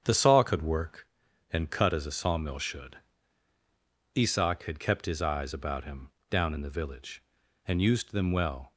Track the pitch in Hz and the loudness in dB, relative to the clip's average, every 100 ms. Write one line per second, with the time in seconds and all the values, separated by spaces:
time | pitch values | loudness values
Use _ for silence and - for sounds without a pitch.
0 | - 110 139 135 120 87 78 80 82 - | 2 4 8 6 6 0 0 -2 -2 -10
1 | - _ _ _ _ 82 80 - 98 82 | -20 _ _ _ _ -4 -4 2 2 2
2 | 73 - 87 85 76 69 - - 65 - | -4 -4 -2 0 -2 -6 -8 -8 -14 -20
3 | _ _ _ _ _ _ _ _ _ _ | _ _ _ _ _ _ _ _ _ _
4 | _ - 113 - 87 87 - 78 - 101 | _ 0 2 2 0 0 -6 -4 -2 -2
5 | - 78 80 73 71 73 73 69 67 69 | -2 -2 -2 -2 -4 -6 -4 -6 -6 -12
6 | 69 _ _ 95 82 76 71 71 73 65 | -14 _ _ 0 0 -2 -6 -4 -6 -8
7 | - - _ _ _ _ - 90 101 117 | -14 -18 _ _ _ _ -2 2 4 2
8 | - 104 92 90 85 65 67 | -2 -2 2 2 0 -4 -12